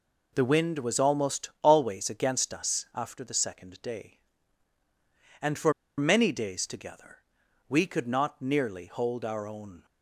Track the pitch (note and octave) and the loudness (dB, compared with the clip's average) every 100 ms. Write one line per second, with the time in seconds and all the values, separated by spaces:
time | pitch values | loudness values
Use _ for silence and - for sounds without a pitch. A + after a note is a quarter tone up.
0 | _ _ _ C#3 B2 D#3 E3 D#3 A#2+ A2+ | _ _ _ -2 2 2 2 -4 -2 2
1 | C3+ D3 C#3 - - _ D3 D#3 A#2 F#2+ | 2 2 -2 -4 -10 _ 8 8 6 -4
2 | - A2 C3 B2+ - - - - - - | -8 0 0 0 -4 -4 -4 -4 -6 -8
3 | A#2 - B2+ A#2 - - F#2 F2 B2 A2 | -8 -10 -6 -4 -4 -6 -18 -12 -10 -10
4 | - _ _ _ _ _ _ _ _ _ | -12 _ _ _ _ _ _ _ _ _
5 | _ _ _ - D3 D3 D#3+ C#3+ _ - | _ _ _ -6 -4 0 0 0 _ -2
6 | D3 G#3+ A3+ B2+ G#2 F#2 - G#2 F#2 E2+ | 4 4 4 2 -4 -4 -8 -8 -12 -14
7 | - - _ _ _ _ _ C#3 F#3 E3+ | -20 -20 _ _ _ _ _ 2 2 -2
8 | A#2+ B2+ D3 _ C3 C#3+ A#2+ F#2 F2+ - | -2 0 -2 _ 0 0 0 -6 -12 -4
9 | A#2+ A#2+ A2+ A2 G#2 G#2+ G#2 F2 _ _ | -4 -2 -6 -6 -8 -10 -14 -16 _ _